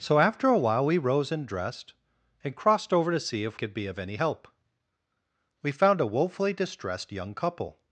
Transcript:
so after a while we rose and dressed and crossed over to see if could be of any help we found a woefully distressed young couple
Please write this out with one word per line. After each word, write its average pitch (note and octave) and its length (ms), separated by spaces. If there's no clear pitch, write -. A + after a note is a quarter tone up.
so D3+ 160
after G3+ 300
a B3+ 100
while B2+ 300
we E3 100
rose C3+ 340
and D#3 160
dressed G2 460
and C3+ 120
crossed - 360
over E3+ 200
to E3 80
see G#2+ 240
if A2 160
could G#2+ 180
be G#2 140
of F#2+ 140
any G2 160
help D3 340
we C#3+ 120
found G3 260
a C3+ 80
woefully F#3 460
distressed G2+ 580
young G2 240
couple G#2+ 440